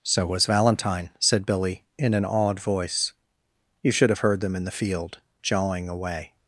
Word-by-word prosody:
"So 95 - +2
was 90 +1 +3
Valentine," 105 -5 +2
said 105 -4 +4
Billy, 95 -2 -2 0.2
in 125 -7 +2
an 100 -1 +1
awed 100 -1 0
voice. 95 -5 -1 0.7
"You - - +3
should - - +5
have - - 0
heard 100 -3 +2
them 95 -2 -3
in 90 - -4
the 95 - -6
field, 95 -6 -5 0.2
jawing 95 -2 -1
away. 90 -2 -7
95 Hz, 175 wpm, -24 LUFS, 90-105 Hz, 0.7 s, should